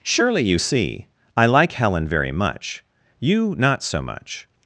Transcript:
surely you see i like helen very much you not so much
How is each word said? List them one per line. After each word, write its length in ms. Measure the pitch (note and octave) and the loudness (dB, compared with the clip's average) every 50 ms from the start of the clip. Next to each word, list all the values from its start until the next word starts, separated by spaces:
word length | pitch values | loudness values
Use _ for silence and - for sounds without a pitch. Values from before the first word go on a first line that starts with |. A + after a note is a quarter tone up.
| _ | _
surely 400 | - - - A#3 B3+ A#3 F3+ A#2+ | -2 0 2 2 2 2 2 2
you 140 | G2 F2+ | 2 2
see 520 | E2+ - - - B2+ F#2+ C2 G#1+ G1+ - _ _ _ _ _ _ | 0 0 0 -2 -2 -2 -2 -6 -10 -16 _ _ _ _ _ _
i 100 | A#2 A#2 | 2 4
like 260 | A#2 B2 C#3+ E3 E3+ | 6 6 4 4 4
helen 340 | - - A#2+ G#2 F#2 E2 D#2+ | 0 0 0 0 2 0 0
very 240 | D2+ E2 D#2 C#2 C2 | 0 0 0 -2 -2
much 540 | C2+ E2+ G#2 E2 - - - - - - _ _ _ _ _ _ _ _ | -2 -2 -2 -2 -4 -6 -12 -14 -14 -14 _ _ _ _ _ _ _ _
you 360 | A#2 D3 G3+ A3+ A3+ G#3 F3+ | -2 0 0 0 0 -2 -2
not 260 | - B2 C#3 C3+ - | 0 0 0 0 -2
so 200 | - - - D#2 | -4 -6 -6 -6
much 440 | C2 B1 G#1 - - - - - - _ _ _ _ | -6 -6 -10 -12 -14 -16 -16 -16 -16 _ _ _ _